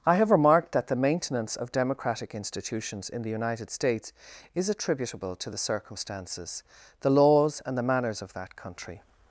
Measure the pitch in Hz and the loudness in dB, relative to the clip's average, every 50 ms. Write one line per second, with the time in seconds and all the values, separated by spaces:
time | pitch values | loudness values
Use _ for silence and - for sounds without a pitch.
0 | _ 165 175 190 220 214 220 165 147 147 156 170 165 - - 131 120 - 135 123 | _ 4 4 4 6 6 6 6 8 8 6 6 4 2 -2 -2 0 0 0 2
1 | 131 139 156 175 - - 139 120 110 110 - - 123 120 - 131 127 131 135 - | 2 2 2 0 -2 -2 -2 -4 -2 -4 -6 -8 -8 -4 -2 -2 0 0 -2 -2
2 | - 127 110 - 120 - - 107 104 - - 104 - - 117 110 110 - 113 101 | -2 -4 -4 -4 -6 -10 -8 -8 -8 -8 -8 -8 -8 -6 -6 -6 -6 -6 -10 -10
3 | 95 - - 120 113 110 110 110 117 117 117 113 110 - - - - 131 117 110 | -10 -8 -8 -6 -6 -4 -4 -2 -2 -4 -4 -4 -8 -10 -6 0 0 0 0 0
4 | - - _ _ - - - - - - _ 170 185 202 208 - - - 160 131 | -4 -12 _ _ -20 -20 -20 -20 -20 -8 _ -4 -2 -2 -2 -2 -2 -2 -2 -2
5 | 127 113 - - 98 92 90 _ - 123 101 101 - - 110 104 - - 135 - | -2 -8 -6 -8 -8 -8 -8 _ -10 -10 -8 -6 -4 -4 -4 -4 -4 -10 -12 -12
6 | - - 101 98 92 - - - 85 - - - _ _ - - - - _ _ | -10 -8 -8 -10 -10 -10 -12 -12 -10 -12 -12 -14 _ _ -20 -20 -20 -20 _ _
7 | - 139 135 143 143 147 151 147 147 156 147 - - 135 131 123 120 127 131 127 | 0 4 6 8 8 8 8 6 4 2 0 -4 -8 -4 -4 -2 0 0 0 0
8 | 123 117 104 - 101 92 - 95 92 - - - - 92 87 - - - 85 85 | 0 -2 -4 -6 -10 -10 -10 -12 -12 -12 -14 -14 -14 -14 -14 -12 -14 -14 -14 -16
9 | _ _ _ _ _ _ | _ _ _ _ _ _